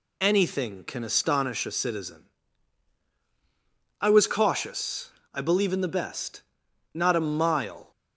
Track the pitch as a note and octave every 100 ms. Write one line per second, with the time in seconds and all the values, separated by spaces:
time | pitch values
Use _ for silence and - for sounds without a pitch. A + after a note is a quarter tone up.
0 | _ _ G3 G#3 E3 - A#2+ F#2+ F2+ B2
1 | A2+ - - D3 C3+ A2+ A2 - B2 G#2+
2 | E2+ D#2+ _ _ _ _ _ _ _ _
3 | _ _ _ _ _ _ _ _ _ _
4 | G#3 G#3+ G#3 G3 G#3 C#3 G#2 F#2+ - -
5 | - _ _ C#3 C#3 F3+ G3+ F#3+ F#3 F3+
6 | A#2 - - - _ _ _ _ _ E3
7 | F3+ E3+ D#3 D3+ E3 D#3 G#2+ F2 - _
8 | _